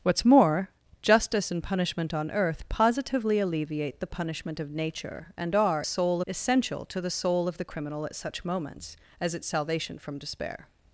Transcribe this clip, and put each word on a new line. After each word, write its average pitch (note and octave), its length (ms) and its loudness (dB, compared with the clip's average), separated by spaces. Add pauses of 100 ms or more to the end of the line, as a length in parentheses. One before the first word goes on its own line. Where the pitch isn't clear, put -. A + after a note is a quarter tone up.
What's - 220 2
more, G3 440 8 (340)
justice G#3+ 480 4
and F3 100 -2
punishment F3+ 500 -2
on D#3 200 -4
earth F3 380 -2
positively A3+ 720 2
alleviate D3+ 600 -2
the F3+ 80 -4
punishment D#3+ 520 -6
of D3 120 -6
nature D#3+ 560 -6 (100)
and E3+ 180 -2
are, F3+ 280 2
soul, F3 440 0
essential F#3+ 580 0
to - 160 -6
the F3 80 -4
soul F3 380 0
of F3 100 -4
the F3 80 -4
criminal D3+ 400 -6
at - 100 -10
such - 300 -10
moments, F3 520 -6 (220)
as F3 140 -2
its - 140 -8
salvation D#3 500 -2
from C#3+ 220 -10
despair. - 480 -10 (260)